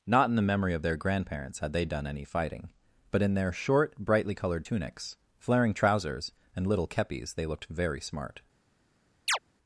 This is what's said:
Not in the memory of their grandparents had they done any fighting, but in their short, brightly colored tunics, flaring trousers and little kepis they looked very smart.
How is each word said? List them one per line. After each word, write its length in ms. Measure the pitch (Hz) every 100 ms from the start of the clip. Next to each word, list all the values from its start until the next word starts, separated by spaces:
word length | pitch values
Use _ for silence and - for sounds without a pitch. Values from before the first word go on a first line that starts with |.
| -
Not 220 | 123 123
in 60 |
the 60 | 117
memory 320 | 101 101 95
of 80 | 82
their 160 | 85 80
grandparents 640 | 95 98 90 73 65 -
had 140 | 80
they 120 | 82
done 220 | 82 76 71
any 180 | 71
fighting, 460 | 69 85 80 - - _ _ _ _
but 100 | 101
in 140 | 101
their 160 | 98 92
short, 440 | 87 - 139 151 -
brightly 360 | 101 110 98
colored 320 | 98 92 85
tunics, 540 | - 117 67 - - - _ _
flaring 360 | - 123 117
trousers 580 | 101 104 107 82 64 - _ _
and 120 | - 92
little 200 | 101 82
kepis 480 | - 104 65 -
they 120 | - 80
looked 200 | 78 -
very 340 | 82 87 71
smart. 420 | - 76 64 - _ _ _ _ _ _ _ _ - - _ _